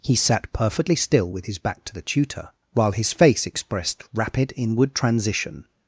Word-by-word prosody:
He 130 - +2
sat 110 - +2
perfectly 165 - 0
still 95 - +2
with 90 0 -9
his 100 -3 -6
back 80 - -6
to - - -10
the - - -11
tutor, 145 -1 -2 0.2
while 110 -4 +3
his 110 0 0
face - - +6
expressed - - -4
rapid 130 0 -1
inward 125 +3 +1
transition. 115 -4 -1
115 Hz, 175 wpm, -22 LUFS, 105-130 Hz, 0.2 s, face